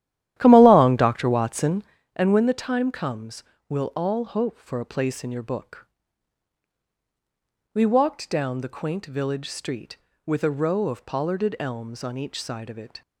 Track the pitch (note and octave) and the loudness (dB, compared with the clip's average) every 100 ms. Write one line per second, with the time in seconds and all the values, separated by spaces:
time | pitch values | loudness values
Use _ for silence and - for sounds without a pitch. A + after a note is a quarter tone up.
0 | _ _ _ _ B3+ A#3+ A#3 F#3+ B2+ B2 | _ _ _ _ 8 10 12 10 6 4
1 | A#2 - B2+ A#2+ A2+ - D3+ F#3+ - _ | 2 2 0 0 -2 -2 -2 -2 -8 _
2 | _ - F#3 G#3 A#3+ B3 - B3 B3+ - | _ -2 2 2 2 -2 -4 -4 -4 -4
3 | D3 A2+ A2 - _ _ _ C#3+ C3+ - | -8 -8 -12 -18 _ _ _ -6 -4 -4
4 | F3+ A3+ A3+ G#3 A#3 - - B2 A#2 - | -4 -4 -4 -4 -4 -8 -10 -10 -6 -4
5 | C3 - B2+ A#2+ A2+ B2 - - _ _ | -4 -4 -10 -10 -8 -10 -10 -20 _ _
6 | _ _ _ _ _ _ _ _ _ _ | _ _ _ _ _ _ _ _ _ _
7 | _ _ _ _ _ _ _ G#3+ A3 B3 | _ _ _ _ _ _ _ -2 2 2
8 | D4 - - D#3+ C#3 B2+ B2+ - D#3+ F#3 | 0 -4 -6 -4 -4 -6 -10 -8 -8 -8
9 | E3+ C3+ C#3 C#3 C#3 - - A#2+ - - | -8 -6 -4 -6 -10 -12 -10 -10 -12 -20
10 | _ _ - D3+ D#3 C#3 D#3+ G3 G3 A#2+ | _ _ -6 -2 -2 -2 -4 -2 -4 -8
11 | - C3 D#3 F#3 G#3 G#3 C#3 A#2 A2+ A#2+ | -8 -6 -4 -2 -4 -4 -8 -8 -12 -10
12 | B2+ B2+ C#3+ - - A#2 A2+ A2 A2 - | -10 -8 -10 -10 -10 -10 -12 -14 -16 -20
13 | _ _ | _ _